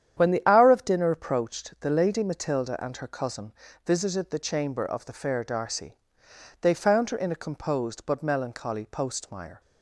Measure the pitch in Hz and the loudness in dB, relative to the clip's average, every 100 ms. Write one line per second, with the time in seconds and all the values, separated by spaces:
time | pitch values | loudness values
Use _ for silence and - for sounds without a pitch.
0 | _ - 175 180 - 208 254 254 - 180 | _ 2 2 4 6 8 8 6 4 2
1 | 170 160 - 127 113 - - - 143 151 | 2 0 0 -2 -2 -10 -16 -8 -2 2
2 | 185 208 202 165 - 139 123 123 127 127 | 2 2 -2 -4 -2 -2 -2 -6 -8 -10
3 | 127 - 131 - 107 _ - - - 175 | -14 -6 -6 -6 -14 _ -20 -12 -2 0
4 | 196 185 175 156 - 156 147 120 - 117 | 0 -4 -4 -6 -4 -2 -2 -4 -4 -4
5 | - - 143 127 113 117 113 - 76 _ | -8 -8 -4 -4 -2 -6 -4 -8 -10 _
6 | _ _ _ - - _ 175 165 208 214 | _ _ _ -20 -20 _ 0 4 4 4
7 | 233 - 185 165 - 147 - 143 117 - | 2 -4 -4 -4 -8 -6 -2 -2 -2 -6
8 | - 143 156 139 123 - 123 107 110 - | -4 -2 0 -2 -4 -8 -6 -6 -8 -6
9 | 131 - - 98 82 - _ _ | -4 -6 -12 -14 -14 -16 _ _